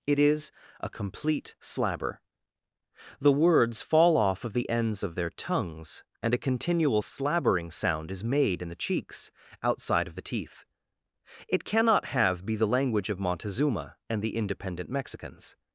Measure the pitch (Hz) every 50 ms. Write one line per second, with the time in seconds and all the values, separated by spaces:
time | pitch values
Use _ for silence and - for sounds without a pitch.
0 | _ - 143 139 147 147 151 151 151 - _ - - - - - - 101 - -
1 | 104 98 - - - 156 156 135 _ - - _ - - - 135 117 98 87 78
2 | - 62 - - _ _ _ _ _ _ _ _ _ _ _ _ _ _ _ -
3 | - - - _ 131 143 139 143 160 175 170 - 117 117 117 - - - - 156
4 | 165 175 165 127 107 95 95 - - 113 101 123 117 - 113 117 113 113 107 101
5 | 107 87 82 90 87 85 - - - - 185 151 104 85 78 78 80 - - -
6 | _ _ _ _ - 117 123 - - 135 131 120 - 170 175 170 160 143 113 107
7 | 101 - - - 135 143 160 175 143 120 95 87 85 82 - - - 92 80 78
8 | 80 82 95 90 101 117 135 147 143 107 90 82 87 85 85 - - - 190 165
9 | - - - - - - _ _ - - - _ - 120 123 - - - 107 87
10 | 87 87 80 92 - - 127 107 80 - - - - _ _ _ _ _ _ _
11 | _ _ _ _ _ - - - - - 190 180 - - 208 220 233 233 214 165
12 | - - 131 131 110 95 92 87 92 104 110 104 110 104 120 131 139 131 110 104
13 | 95 - 101 90 98 90 90 87 - 107 92 107 147 147 117 82 71 69 - _
14 | _ _ - 107 98 113 - 113 110 98 95 _ - 98 90 82 85 - 120 139
15 | 127 - - - - 71 - - - - - _ _ _